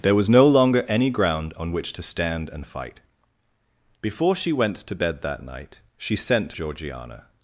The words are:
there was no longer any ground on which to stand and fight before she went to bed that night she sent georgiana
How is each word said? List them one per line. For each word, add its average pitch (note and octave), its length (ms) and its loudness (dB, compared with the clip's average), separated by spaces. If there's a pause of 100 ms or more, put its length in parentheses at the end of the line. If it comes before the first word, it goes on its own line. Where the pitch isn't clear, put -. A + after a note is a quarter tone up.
there G2+ 140 4
was G#2 140 2
no B2+ 180 8
longer B2+ 400 6
any B2 240 2
ground D#2+ 460 -2
on E2+ 140 -4
which E2+ 220 -4
to - 80 -10
stand E2 480 -4
and D2 160 -12
fight - 360 -12 (1000)
before E3 340 0
she F3+ 160 -4
went A2+ 260 0
to - 180 -8
bed E2+ 260 -2
that C#2+ 220 -6
night C2 380 -16 (160)
she - 180 -4
sent - 380 0
georgiana C2+ 760 -10 (180)